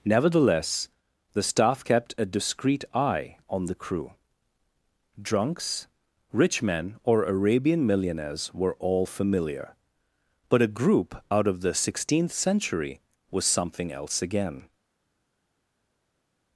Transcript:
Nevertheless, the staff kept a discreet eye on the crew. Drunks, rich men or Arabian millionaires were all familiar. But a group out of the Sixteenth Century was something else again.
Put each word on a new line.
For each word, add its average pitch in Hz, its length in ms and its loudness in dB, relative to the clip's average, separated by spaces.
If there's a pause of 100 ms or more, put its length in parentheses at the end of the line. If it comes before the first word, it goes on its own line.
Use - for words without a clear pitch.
Nevertheless, 117 840 4 (440)
the 101 100 0
staff 123 420 2
kept - 340 0
a 110 80 -2
discreet 107 680 -2
eye 107 440 -2 (120)
on 95 160 -2
the 87 100 -4
crew. 76 380 -8 (1080)
Drunks, 110 680 -2 (440)
rich 156 320 2
men 92 400 -2
or 110 220 4
Arabian 123 600 2
millionaires 85 680 -2
were 90 260 -2
all 92 260 0
familiar. 87 680 -2 (760)
But 120 120 4
a 117 60 4
group 113 640 0
out 104 180 2
of 92 140 0
the 90 120 0
Sixteenth - 580 -2
Century 87 680 -2 (280)
was 92 160 -2
something 87 460 -2
else 71 300 -6
again. 87 480 -4 (1900)